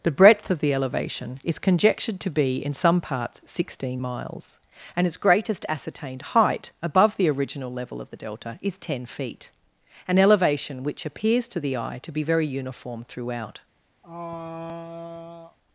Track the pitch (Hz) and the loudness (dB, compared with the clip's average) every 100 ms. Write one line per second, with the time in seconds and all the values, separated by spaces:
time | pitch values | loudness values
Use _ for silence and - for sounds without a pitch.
0 | 165 139 196 214 - 170 147 135 131 139 | -2 8 8 8 0 0 2 2 0 -2
1 | - - 123 131 - - - 175 214 - | -4 -6 -8 -6 -4 0 2 4 4 2
2 | - 190 185 147 135 131 143 143 170 175 | -4 -4 -2 0 2 0 -4 2 4 4
3 | - 131 120 - - - - - 127 127 | 0 -4 -4 -10 -8 -6 -6 -4 -6 -4
4 | 127 123 123 - - - _ - - - | -6 -6 -8 -12 -14 -20 _ -20 -8 -2
5 | 180 - 202 185 214 202 - 156 - - | -2 2 4 4 2 -4 -4 -6 -6 -10
6 | 139 131 - 233 175 - - _ 165 185 | -10 -10 0 4 4 0 -8 _ 2 4
7 | 208 - 175 139 135 143 127 127 123 123 | 4 4 2 2 -2 -4 -6 -6 -8 -8
8 | 120 - 113 110 113 113 202 - - 131 | -10 -10 -10 -8 -10 -6 -6 -6 -6 -6
9 | 120 - 131 - - _ _ _ _ - | -6 -8 -8 -8 -18 _ _ _ _ -16
10 | - 185 196 208 170 147 - 131 135 - | 2 6 8 6 6 2 -4 -4 -6 -4
11 | 147 - 214 240 233 165 139 123 120 127 | -10 -2 2 2 0 -4 -2 -2 -4 -8
12 | - 151 151 165 156 135 131 127 127 117 | -6 -4 0 0 0 -4 -6 -10 -10 -10
13 | 117 - 120 120 104 - _ _ _ _ | -10 -8 -6 -6 -8 -14 _ _ _ _
14 | 170 170 170 165 165 165 165 170 165 170 | -18 -12 -10 -10 -12 -12 -12 -12 -14 -14
15 | 170 170 165 170 165 _ _ | -14 -14 -16 -18 -20 _ _